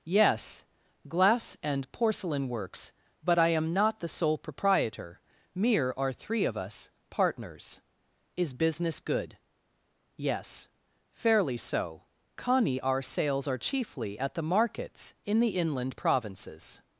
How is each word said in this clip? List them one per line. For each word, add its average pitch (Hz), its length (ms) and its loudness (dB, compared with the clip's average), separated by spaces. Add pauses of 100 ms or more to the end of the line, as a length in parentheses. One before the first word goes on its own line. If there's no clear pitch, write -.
Yes, 165 600 2 (420)
glass 185 540 2
and 139 300 -2
porcelain 156 580 0
works: 110 420 -6 (320)
but 170 140 4
I 170 120 4
am 160 240 2
not 208 260 2
the 175 80 -4
sole 156 300 0
proprietor, 127 840 0 (340)
mere 180 420 2
are 135 160 0
three 220 320 -2
of 113 120 0
us 98 340 -8 (200)
partners."" 113 720 -2 (560)
Is 156 180 -2
business 160 460 0
good?"" 120 380 -2 (760)
Yes, 127 520 -4 (440)
fairly 190 460 2
so; 90 460 -4 (320)
connie 214 440 2
our 131 220 0
sales 139 440 0
are 131 120 0
chiefly 123 600 -4
at - 180 -4
the 160 80 -2
markets 175 720 -2 (120)
in 208 160 2
the 233 160 2
inland 135 400 0
provinces. 107 880 -2 (180)